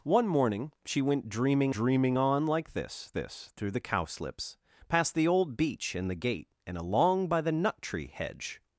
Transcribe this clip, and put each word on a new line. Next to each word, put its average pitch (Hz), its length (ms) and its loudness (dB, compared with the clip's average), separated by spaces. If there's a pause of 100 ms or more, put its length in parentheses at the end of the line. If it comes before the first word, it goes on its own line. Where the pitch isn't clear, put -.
One 214 240 4
morning 135 440 2 (120)
she - 160 -2
went 139 300 0
dreaming 135 460 2
dreaming 127 480 2
on 139 280 2
like 156 280 -2
this - 400 -8
this - 420 -8
through 101 140 -2
the 98 100 -2
cowslips, - 800 -6 (280)
past 170 280 0
the 160 120 2
old 175 300 2
beech - 380 -2
and 92 160 -2
the 92 40 -2
gate, 92 340 -4 (180)
and 90 100 -8
along 156 520 2
by 165 120 2
the 156 120 0
nut 170 280 -2
tree 76 260 -6
hedge. - 540 -10 (180)